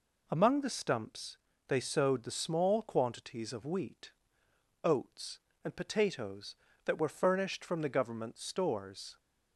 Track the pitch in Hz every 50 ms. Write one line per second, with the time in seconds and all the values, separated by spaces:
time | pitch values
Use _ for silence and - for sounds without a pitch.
0 | _ _ _ _ _ _ 160 156 190 240 277 285 277 247 - - - - 135 113
1 | 110 - - - - - - _ _ _ _ _ _ - 139 131 - - - 160
2 | 139 135 135 123 113 120 - - - - 160 165 180 190 208 226 214 - - 160
3 | 127 120 110 - _ - - 120 110 104 127 110 101 143 175 196 139 - - _
4 | - - _ _ _ _ _ _ _ _ _ _ _ _ _ _ - 170 151 120
5 | - - _ - - - - - _ _ _ _ _ 170 - - 180 - - 214
6 | 214 190 - - 113 98 98 101 101 - - _ _ _ _ _ _ - - -
7 | 160 139 - - - 185 185 190 196 190 - - - - 180 165 151 143 123 139
8 | 127 117 117 110 113 120 - - - - - - 185 165 117 101 98 95 98 -
9 | - - - _ _ _ _ _ _ _ _